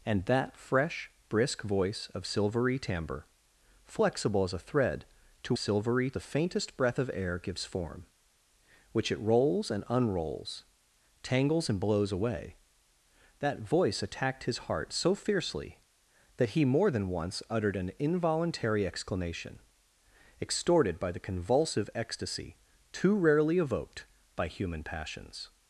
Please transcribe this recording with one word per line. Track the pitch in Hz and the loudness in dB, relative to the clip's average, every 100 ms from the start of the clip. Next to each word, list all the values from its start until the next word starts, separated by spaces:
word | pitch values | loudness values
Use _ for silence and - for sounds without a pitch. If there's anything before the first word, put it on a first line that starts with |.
And | 117 104 | 2 0
that | 90 131 - - | 2 0 0 -10
fresh, | - 131 160 - - _ _ | 0 2 2 -4 -12 _ _
brisk | 107 139 - | 2 2 0
voice | 104 98 92 113 - | 0 2 2 -2 -8
of | 104 | -8
silvery | - 110 104 117 127 131 | -4 0 0 2 0 0
timbre, | - 87 76 67 - _ _ _ _ _ | -2 -4 -4 -8 -10 _ _ _ _ _
flexible | - - 208 - 127 98 | -12 0 0 2 0 2
as | 92 | 0
a | 92 | -2
thread | - 147 113 69 - _ - _ | -2 2 2 0 -10 _ -20 _
to | - 123 | -2 -2
silvery | - 104 113 123 127 | 2 2 2 0 0
the | 117 | -4
faintest | - 143 175 214 - - | -4 -2 0 -2 -6 0
breath | 123 123 | 0 0
of | 131 | -4
air | - 92 87 | -2 -2 -4
gives | - 90 | -6 -8
form, | - 95 80 80 - _ _ _ _ _ _ - _ | -6 -6 -6 -10 -18 _ _ _ _ _ _ -20 _
which | 113 - | -2 0
it | 95 | 0
rolls | 107 117 143 185 214 | 4 6 6 2 -2
and | 101 - | -4 0
unrolls, | 123 117 92 78 50 - - _ _ _ _ _ _ | 2 4 2 -2 -6 -8 -14 _ _ _ _ _ _
tangles | - 127 143 165 160 | -2 2 2 2 0
and | 101 | 0
blows | 101 104 101 | 2 2 2
away, | 95 117 92 - - _ _ _ _ _ _ _ _ | 0 -2 -4 -8 -18 _ _ _ _ _ _ _ _
that | 143 127 | -4 -4
voice | 110 160 156 - | 0 2 2 0
attacked | - - 131 - | -6 -2 -4 -2
his | - - | -6 -6
heart | - 87 65 | -2 -4 -2
so | - 165 | 0 0
fiercely | 196 - 196 - 76 69 - _ _ _ _ _ - | 0 0 0 -2 -6 -8 -14 _ _ _ _ _ 0
that | 120 | 0
he | 160 | 4
more | 135 139 208 | 4 4 4
than | 120 95 | 2 0
once | 87 85 - - | -2 -4 -6 -4
uttered | 113 104 95 | 0 2 0
an | 90 - | -4 -2
involuntary | 147 180 165 160 170 - 113 107 92 | 0 2 2 2 0 -2 0 0 0
exclamation, | - - 95 87 82 - - _ _ _ _ _ _ - - | -4 -4 -4 -2 -6 -12 -16 _ _ _ _ _ _ -20 -12
extorted | - - - 170 107 82 | -6 -2 4 4 4 0
by | 92 | -4
the | 92 | -4
convulsive | - 90 87 131 156 117 101 | -6 -6 2 2 2 -2 -2
ecstasy | 110 113 - 92 - - - _ _ _ | -4 -6 -6 -8 -8 -12 -18 _ _ _
too | - 180 | 0 2
rarely | 208 165 151 156 180 | 4 6 6 4 2
evoked | 147 95 - - - _ _ - | 0 -2 -4 -14 -18 _ _ -4
by | 85 | -4
human | - 92 80 | -2 -4 -4
passions. | 76 82 78 - 50 - - _ | -6 -8 -8 -12 -14 -16 -16 _